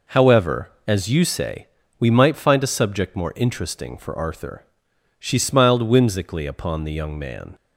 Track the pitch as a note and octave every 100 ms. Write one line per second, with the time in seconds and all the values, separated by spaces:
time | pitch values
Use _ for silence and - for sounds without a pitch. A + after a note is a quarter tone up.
0 | _ C3 C3 A#2 E2+ A#1+ - _ - G#2
1 | G#2 D3 F3 - A#1+ - - _ _ _
2 | A#2 A#2 C#3+ D3+ D#3 C#3 C3 - G#2+ G2+
3 | F#2 F#2+ E2 - A#2+ - E2+ - B1 B1
4 | - - D#2+ - C#2+ - _ _ _ _
5 | _ _ - B2 - C3+ B2 B2 A2+ B2+
6 | B2 F#2+ F2 E2 C#2+ - F2+ D#2+ D#2 D2+
7 | D2+ D2+ C#2 G#1+ G1+ - _